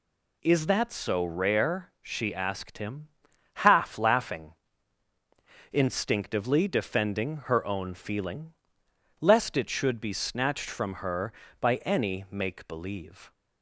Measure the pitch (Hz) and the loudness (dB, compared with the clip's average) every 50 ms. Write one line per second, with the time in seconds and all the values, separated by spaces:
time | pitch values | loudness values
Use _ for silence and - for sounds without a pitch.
0 | _ _ _ _ _ _ _ _ _ 160 175 160 156 156 196 208 233 - - - | _ _ _ _ _ _ _ _ _ 2 4 4 4 2 2 2 2 -2 -4 -8
1 | - - 95 90 90 85 82 87 92 101 107 107 117 151 175 190 180 _ _ _ | -2 0 0 0 0 -2 -2 0 2 2 4 4 2 2 0 -4 -6 _ _ _
2 | _ - - - 117 104 82 92 92 95 98 - - - - - 107 104 131 147 | _ -12 -6 -4 -4 -4 -2 -2 -4 -4 -4 -6 -12 -14 -10 -8 -6 -6 -6 -10
3 | 151 - _ _ _ _ _ _ _ _ _ - - 208 196 165 - - - - | -14 -16 _ _ _ _ _ _ _ _ _ 4 8 8 8 8 4 -2 -4 2
4 | 113 110 120 127 - - - 80 80 76 78 _ _ _ _ _ _ _ _ _ | 4 4 4 4 2 -4 -10 -10 -10 -16 -18 _ _ _ _ _ _ _ _ _
5 | _ _ _ _ _ _ _ _ _ _ - - - _ - 147 135 127 - - | _ _ _ _ _ _ _ _ _ _ -20 -20 -18 _ 0 2 2 2 0 -4
6 | - - 117 104 98 - - 104 101 123 139 156 196 196 - 113 - - - 117 | 0 0 0 0 0 -2 -4 -4 0 2 2 2 2 2 0 -2 -2 0 0 0
7 | 107 104 98 107 113 143 156 147 123 - 127 113 - - 101 98 92 92 90 - | 2 2 0 -2 -2 -4 -6 -8 -2 0 0 2 2 0 -2 -2 -2 -6 -8 -10
8 | - - 104 104 92 87 92 143 160 160 _ _ _ _ _ _ _ _ _ _ | -8 -4 -4 -4 -4 -4 -6 -8 -10 -14 _ _ _ _ _ _ _ _ _ _
9 | _ _ _ _ 151 170 220 233 - - - 143 113 - - - - 131 120 110 | _ _ _ _ 6 6 6 6 4 0 -2 -2 -2 -2 -4 0 0 0 0 0
10 | 117 107 95 - - - - 120 127 139 143 - - - - - 110 98 92 - | -4 -6 -4 -4 -6 -6 -2 -2 -2 -2 -2 -4 -8 -10 -4 -4 -2 -4 -2 -4
11 | - 92 87 87 98 110 - - - - - _ - 120 123 123 - - 202 170 | -4 -2 -2 -2 -4 -4 -6 -14 -20 -20 -8 _ 2 2 2 2 0 0 0 0
12 | 113 98 95 95 95 95 95 101 98 95 90 - - - 82 80 85 95 101 95 | 0 0 -2 -6 -8 -8 -4 -4 -4 -4 -4 -8 -14 -12 -10 -8 -6 -6 -6 -8
13 | 78 - - - - - _ _ _ _ _ _ | -10 -12 -18 -20 -20 -20 _ _ _ _ _ _